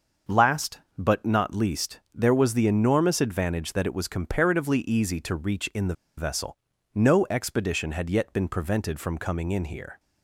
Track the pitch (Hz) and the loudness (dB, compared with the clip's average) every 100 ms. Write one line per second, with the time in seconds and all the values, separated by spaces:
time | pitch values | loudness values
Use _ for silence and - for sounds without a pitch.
0 | _ _ - 107 120 151 - - _ - | _ _ 0 4 4 4 -6 -12 _ -2
1 | 98 104 110 107 98 101 107 76 - - | 2 2 2 2 0 -2 -2 -2 -8 -10
2 | _ - 117 131 131 117 110 104 117 143 | _ 0 2 4 4 4 4 4 4 4
3 | 170 165 127 90 87 85 80 98 92 87 | 2 0 -2 0 -2 -2 -4 -4 -2 -4
4 | - 98 85 - 170 170 143 135 - 113 | -6 -6 -4 0 2 0 0 -2 0 0
5 | 101 85 - 82 90 98 - 104 95 82 | 0 -4 -4 -6 -4 -4 -6 -4 -4 -4
6 | _ - 78 - - _ _ _ _ 104 | _ -8 -6 -6 -10 _ _ _ _ 2
7 | 120 180 190 123 - 117 92 82 80 80 | 4 4 2 -2 -2 -4 -2 -4 -4 -6
8 | 85 101 - 101 92 95 80 107 90 78 | -2 -2 0 -2 -2 -4 -2 -2 -2 -6
9 | 90 82 - 85 85 98 80 - - - | -6 -4 -4 -4 -2 -4 -4 -8 -14 -18
10 | _ _ | _ _